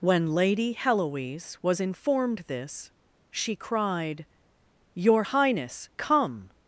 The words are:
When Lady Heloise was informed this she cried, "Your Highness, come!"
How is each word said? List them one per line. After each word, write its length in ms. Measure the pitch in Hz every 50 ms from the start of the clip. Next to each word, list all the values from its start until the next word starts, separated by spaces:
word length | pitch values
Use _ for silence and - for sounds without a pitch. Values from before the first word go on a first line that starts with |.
When 320 | - 180 185 170 165 160 156
Lady 400 | 170 185 196 208 202 233 240 226
Heloise 840 | - - 262 233 202 175 147 143 139 131 127 139 165 - - - -
was 180 | - 180 180 180
informed 600 | 190 190 175 - - 285 277 262 254 247 226 208 165
this 440 | - 139 123 127 151 - - - - _ _ _ _ _ _ _ _
she 260 | - - - 233 214
cried, 720 | - - - 233 220 208 202 185 170 165 156 156 156 156 _ _ _ _ _ _ _ _ _ _ _ _ _ _
"Your 280 | 180 175 226 220 220
Highness, 680 | 208 - - 277 277 269 247 165 127 123 - - - - _
come!" 540 | - - - 302 294 254 143 120 107 95 92 _ _ _